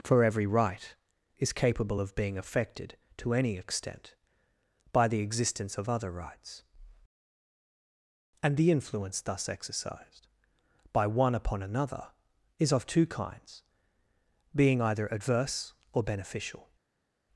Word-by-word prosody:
For 125 -2 +7
every 110 -2 +3
right 105 -1 +1 0.4
is - - 0
capable 115 -4 +1
of 100 0 -5
being 100 -3 -2
affected 95 - -4 0.2
to 120 - -1
any 120 -6 +2
extent 90 - -6 0.8
by 120 -2 +6
the 110 -1 0
existence 105 -1 -1
of 100 +4 -3
other 115 -6 -1
rights; 85 -4 -12 1.8
and 145 -2 +3
the 165 +3 +6
influence 105 - -1
thus - - -4
exercised - - -7 0.7
by 105 - +4
one 125 +4 +3
upon 105 -2 -3
another 130 +7 -4 0.5
is 155 -2 +3
of 130 -5 +3
two 165 -1 +5
kinds, - - -9 0.9
being 135 -3 +6
either 110 -2 +1
adverse 115 +5 -1 0.2
or - - +2
beneficial. 100 -4 -6
115 Hz, 120 wpm, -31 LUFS, 100-125 Hz, 1.8 s, For